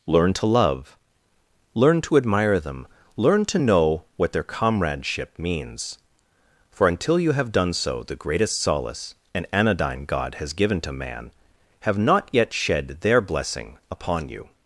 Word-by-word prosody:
Learn 85 +3 +4
to 110 - -1
love, 110 - +2 0.8
learn 155 +8 +5
to 155 - +2
admire 105 -6 +3
them; 70 -4 -11 0.3
learn 210 +2 +4
to 195 - 0
know 80 - +3
what - - 0
their - - -1
comradeship 85 -12 -2
means; 80 -7 -6 0.7
for - - +3
until 155 - +1
you 160 -3 +2
have 135 -5 -1
done 90 -4 +1
so 85 - -2
the - - -11
greatest - - 0
solace - - -3 0.2
and - - -4
anodyne 65 +2 +1
God 65 -2 -4
has 75 +1 -7
given 100 -1 0
to 70 - -6
man 65 -2 -10 0.5
have 105 -2 -1
not 105 - +3
yet - - +2
shed 70 +1 -1
their 120 +4 +5
blessing 80 -7 -6
upon 80 -5 -5
you. - - -13
90 Hz, 155 wpm, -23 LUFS, 70-110 Hz, 0.8 s, learn